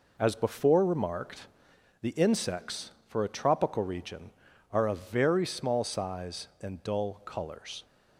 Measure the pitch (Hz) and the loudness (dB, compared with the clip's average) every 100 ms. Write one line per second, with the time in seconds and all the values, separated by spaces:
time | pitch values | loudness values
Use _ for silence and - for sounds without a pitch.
0 | _ - 110 101 110 - 139 165 185 160 | _ 0 0 2 -4 2 6 6 4 2
1 | 87 87 - - - _ _ _ _ _ | 0 -4 -8 -14 -18 _ _ _ _ _
2 | 117 139 190 220 - 90 - - - - | -6 2 4 4 0 -4 -6 -10 -10 -18
3 | _ 113 104 - 143 151 156 - 95 90 | _ -2 -2 2 4 4 2 0 -2 -4
4 | - 82 87 _ - - _ 107 110 92 | -8 -12 -14 _ -20 -20 _ 2 2 0
5 | 92 117 143 180 175 - 131 120 117 - | -2 2 4 4 0 -2 0 0 0 -4
6 | 95 92 90 85 - _ 98 90 - 104 | -4 -6 -8 -10 -14 _ -10 -6 -4 -2
7 | 104 92 - - 80 78 - - - _ | -2 -6 -10 -8 -8 -10 -14 -14 -16 _
8 | _ | _